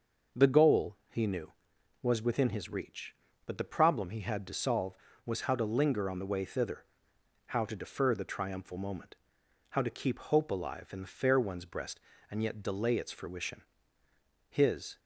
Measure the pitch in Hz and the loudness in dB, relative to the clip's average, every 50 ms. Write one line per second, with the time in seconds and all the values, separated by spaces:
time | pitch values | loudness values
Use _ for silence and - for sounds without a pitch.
0 | _ _ _ _ _ _ _ 123 135 139 127 151 156 156 131 92 78 87 - _ | _ _ _ _ _ _ _ 4 6 8 8 8 8 8 8 6 2 0 -8 _
1 | _ _ - 120 113 104 95 87 78 - _ _ _ _ _ _ _ _ _ _ | _ _ -2 -2 0 0 0 -2 -4 -8 _ _ _ _ _ _ _ _ _ _
2 | - 123 120 110 110 120 113 - 135 120 92 101 92 - 98 98 - - - - | 0 0 0 2 0 0 2 2 0 0 0 -4 -6 -4 -6 -6 -6 -6 -12 -14
3 | - - - _ _ _ _ _ _ - 98 98 110 - - - 156 165 160 117 | -14 -14 -16 _ _ _ _ _ _ -10 -6 -6 -6 -6 2 4 4 4 4 2
4 | 98 90 104 110 92 107 113 101 98 92 - - - 135 120 110 92 95 - _ | -4 -4 -6 -6 -4 -4 -4 -4 -4 -6 -8 -4 0 0 0 0 0 -2 -8 _
5 | - - - _ _ 120 113 - - - 131 120 113 107 110 127 151 151 127 104 | -20 -20 -20 _ _ -6 -4 -4 0 -2 0 0 0 0 2 2 2 2 2 0
6 | 98 95 92 92 95 95 101 95 95 - - 131 120 95 - - - _ _ _ | -2 -2 -2 -4 -2 -2 -2 -2 -2 -2 -2 -2 -2 -2 -4 -10 -12 _ _ _
7 | _ _ _ _ _ _ _ _ _ - - 120 110 98 113 92 90 - - - | _ _ _ _ _ _ _ _ _ -4 -2 -2 -2 -2 -6 -10 -10 -12 -4 0
8 | 135 131 117 92 95 - - - 95 98 95 95 92 - 90 92 98 98 98 85 | 0 0 0 0 -4 -8 -6 -6 -6 -4 -6 -8 -8 -8 -8 -6 -6 -6 -6 -8
9 | - _ - _ _ _ _ _ _ _ _ _ _ _ - 139 127 120 - - | -10 _ -20 _ _ _ _ _ _ _ _ _ _ _ -4 -2 -2 -2 -6 -2
10 | - 135 117 - - - 151 151 156 - 101 92 85 67 67 82 - - - 95 | -2 -2 -2 -4 -2 2 2 2 2 2 -4 -4 -4 -6 -8 -10 -12 -10 -10 -10
11 | 95 - - - - 131 131 135 117 101 90 87 87 87 - 78 69 - - - | -10 -10 -8 0 2 4 4 4 2 0 -4 -6 -10 -8 -8 -8 -6 -6 -12 -16
12 | _ - - - - _ 104 107 110 110 - 107 95 110 98 98 110 120 120 101 | _ -20 -20 -20 -16 _ -4 -2 -2 -2 -4 -4 -4 -4 -2 0 0 0 0 0
13 | - - - - - 87 90 90 - - - - - _ _ _ _ _ _ _ | -2 -6 -10 -10 -10 -8 -8 -6 -8 -8 -10 -12 -20 _ _ _ _ _ _ _
14 | _ _ _ _ _ _ _ _ _ _ - - 143 127 87 71 - - - _ | _ _ _ _ _ _ _ _ _ _ 2 4 4 4 4 -2 -8 -14 -16 _
15 | _ | _